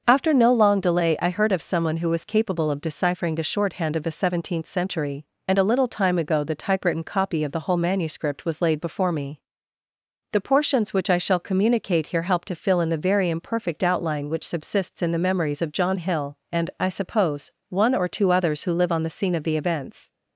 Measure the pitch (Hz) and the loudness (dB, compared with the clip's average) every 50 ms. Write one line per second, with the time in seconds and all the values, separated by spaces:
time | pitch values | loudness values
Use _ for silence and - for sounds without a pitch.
0 | _ - 262 277 - 320 302 254 226 240 254 226 214 202 202 196 - 180 170 175 | _ 4 4 4 4 2 4 4 4 4 6 4 4 4 4 2 2 2 2 2
1 | 170 165 156 - - 180 175 - 214 220 202 160 - - - 170 165 160 156 165 | 2 2 0 0 0 -2 0 0 0 0 0 -2 -2 -2 0 0 0 0 0 0
2 | 170 165 165 165 - - - 214 220 - 175 160 156 156 147 143 - 165 - - | 0 0 0 0 -2 0 0 0 0 2 -2 0 0 0 -2 -2 -2 -4 -2 0
3 | - 175 180 - - 165 160 151 156 - - 208 208 190 - - 170 156 151 160 | 0 -2 0 0 -2 -2 -2 -2 -4 -2 -2 -2 -2 -2 -2 -2 -4 -2 -2 -2
4 | 151 165 - - - 180 180 170 170 - - 165 160 - - 185 180 190 - 170 | -2 -2 -2 0 -2 0 0 -2 -2 -2 -4 -4 -4 -4 -4 -4 -4 -2 -2 -4
5 | 147 143 139 139 - _ _ _ _ - 190 196 190 202 233 269 262 233 - - | -4 -4 -6 -8 -12 _ _ _ _ 0 2 2 4 2 2 2 0 -2 0 0
6 | 202 185 180 175 156 - 165 151 147 147 156 - - - 190 190 - 180 156 160 | 0 2 2 0 0 0 0 0 0 -2 -4 -6 -2 -2 -2 0 0 -2 -2 -2
7 | 160 - - 196 190 - - 156 151 143 - 165 147 - 180 175 165 175 196 196 | -6 -4 -2 -2 -2 0 -2 -2 -2 -2 -4 -6 -2 0 0 0 2 0 0 -2
8 | 170 156 - - - 147 143 - - 170 156 - 175 165 160 151 - 160 - - | -2 -4 -4 -2 -4 -4 -4 -2 -4 -6 -2 0 2 2 2 0 -2 -6 -2 0
9 | 190 180 170 151 139 139 147 _ _ _ _ _ _ _ _ _ _ _ _ _ | 0 0 0 -2 -4 -6 -10 _ _ _ _ _ _ _ _ _ _ _ _ _
10 | _ _ _ _ _ _ - - _ - 269 285 294 - - 247 214 - - 190 | _ _ _ _ _ _ -2 -2 _ 2 2 2 2 2 0 0 0 2 0 -2
11 | - - 180 175 - - 190 175 - - 190 185 202 233 240 220 - - 180 165 | 2 2 0 0 2 0 0 0 0 0 0 2 4 2 2 0 0 0 0 0
12 | 151 - - 165 170 175 190 170 _ - 175 - - 202 185 175 170 160 165 156 | 0 0 -4 -4 0 0 0 0 _ -6 -10 -2 0 2 2 2 2 0 0 0
13 | 156 185 202 202 185 175 160 165 - - 226 226 - 185 151 _ - 175 180 - | 0 2 2 2 2 0 -2 -2 -4 -4 -6 -2 -2 -4 -2 _ 0 0 0 0
14 | - 165 151 147 143 147 156 160 - - - 160 - - - 202 180 - _ - | -2 -2 -2 -2 -2 -4 -4 -4 -4 -4 -4 -4 -4 0 0 0 -2 -2 _ -4
15 | 180 165 170 165 175 185 190 185 160 147 147 - - 151 - - 180 185 190 180 | -2 0 0 0 0 0 0 0 0 -2 -2 -2 -4 -4 -2 -2 0 0 0 -2
16 | 156 190 175 156 143 143 143 _ _ _ - 170 170 165 _ _ 180 185 - - | -2 -2 -2 -2 -2 -4 -8 _ _ _ -2 -2 -2 -2 _ _ -2 -2 -2 -4
17 | 185 - - 226 190 160 147 147 - - _ _ _ _ 180 185 214 247 262 220 | -6 -2 0 2 2 2 0 -2 -6 -10 _ _ _ _ 0 0 2 2 2 0
18 | 180 175 - - 208 185 180 180 175 160 151 - - 185 170 170 180 170 170 160 | -2 -2 0 0 2 4 4 4 2 0 0 0 -2 -2 2 0 2 2 2 -2
19 | 160 160 - - 196 185 180 160 151 165 156 156 151 175 170 147 135 - - - | 0 -2 -2 -2 0 0 0 0 0 0 -2 0 0 -2 -2 -2 -6 -8 -8 -10
20 | - - _ _ _ _ _ | -10 -10 _ _ _ _ _